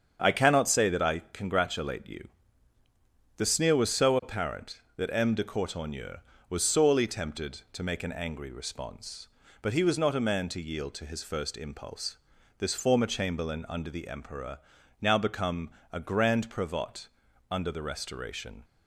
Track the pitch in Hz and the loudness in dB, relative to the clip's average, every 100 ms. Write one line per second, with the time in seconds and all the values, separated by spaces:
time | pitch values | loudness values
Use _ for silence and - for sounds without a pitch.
0 | _ - 92 - 135 143 117 - 104 87 | _ 2 2 6 6 6 4 4 4 4
1 | 82 82 - - 98 92 87 - 73 60 | 2 0 -6 -8 0 2 2 -2 -4 -6
2 | - 50 - _ _ _ _ _ _ _ | -10 -14 -14 _ _ _ _ _ _ _
3 | _ _ _ - 107 - 160 147 113 - | _ _ _ -4 0 4 6 6 4 6
4 | 135 131 - 107 78 50 - - _ - | 6 6 0 -4 -2 -4 -12 -18 _ -6
5 | 90 110 117 107 98 107 90 87 78 69 | -2 2 2 2 0 -2 -2 -4 -6 -8
6 | 50 50 - - _ 90 - 156 151 139 | -10 -14 -18 -20 _ 0 2 6 6 6
7 | 117 - 80 - 73 69 _ - 90 85 | 2 -2 -6 -6 -8 -8 _ -6 -4 -4
8 | 87 - 85 71 69 60 - - 62 50 | -6 -4 -6 -6 -10 -10 -10 -8 -10 -10
9 | - - - _ - - 113 135 180 151 | -14 -14 -18 _ -20 -6 -2 2 2 4
10 | 151 135 113 98 90 92 80 78 69 - | 2 2 2 0 -2 -6 -4 -4 -4 -8
11 | 73 78 - 78 71 - 76 69 - - | -10 -10 -6 -4 -4 -8 -10 -10 -12 -8
12 | - - _ _ _ _ 98 - 127 123 | -10 -10 _ _ _ _ -4 0 4 4
13 | 113 - 95 82 80 78 80 85 80 82 | 4 0 -2 -2 -2 -4 -6 -6 -6 -8
14 | - 71 - 71 64 69 _ _ _ _ | -8 -10 -10 -10 -10 -12 _ _ _ _
15 | 104 107 104 - 92 87 80 - _ 87 | 2 4 2 0 -2 -2 -6 -12 _ -10
16 | 80 98 113 117 113 - 87 82 55 - | -2 2 4 4 0 -4 -2 -2 -4 -8
17 | - _ _ _ _ 92 87 80 76 67 | -18 _ _ _ _ -4 -2 -4 -6 -6
18 | - 65 60 - - 53 - _ | -8 -8 -8 -10 -12 -14 -20 _